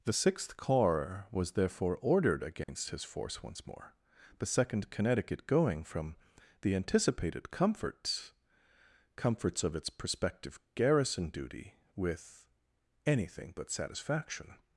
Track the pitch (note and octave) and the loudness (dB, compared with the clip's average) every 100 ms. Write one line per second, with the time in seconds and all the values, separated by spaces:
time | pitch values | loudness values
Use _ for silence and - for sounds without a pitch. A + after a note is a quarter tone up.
0 | - - F#3 F#3 - - - C3+ G2+ D#2+ | 0 2 2 2 -12 -8 2 4 6 4
1 | C#2+ F#2+ G2 G2 F2+ - F#2 - F2+ F2+ | 0 -8 -4 -2 0 2 0 2 -2 0
2 | - F#3 C3+ C#2+ D#2 - - C2+ - C#2+ | 2 4 4 2 -2 -6 -8 -6 -8 -8
3 | - - A1 - A#1 - - - - _ | -8 -8 -8 -8 -10 -12 -14 -14 -16 _
4 | _ _ - - - - A#2+ G#2+ F#2+ - | _ _ -20 -6 0 2 2 0 -2 -2
5 | G#2+ A#2 - - - D3 D3 D#2 D#2 D#2+ | 2 2 0 -8 2 4 4 0 -4 -6
6 | D#2 - _ - - _ G#2 F#2+ G2 A3 | -6 -10 _ -20 -20 _ 2 2 4 4
7 | - - E2 - - - F#3+ G#3+ - - | 4 2 -4 -4 -12 0 0 2 -6 -6
8 | - - - _ _ _ _ _ _ _ | -6 -6 -8 _ _ _ _ _ _ _
9 | _ - B2 A2+ F#2+ - E2+ D#2 - - | _ -2 0 2 0 0 -2 -2 -8 -8
10 | F#2 - F#2 - C2+ - _ - B2 D3+ | -6 -2 -2 -2 -16 -16 _ 0 4 4
11 | C3 - E2 D2+ C2 A#1 - _ _ - | 2 -2 -4 -6 -8 -10 -14 _ _ -4
12 | F2+ D#2+ - - _ _ _ _ _ _ | -2 -2 -10 -20 _ _ _ _ _ _
13 | - C#3 D2+ - - - - - D#2+ - | 0 0 0 -8 -12 -10 -8 -6 -6 -8
14 | - D3+ - - E2 - _ | -4 -4 -4 -12 -12 -20 _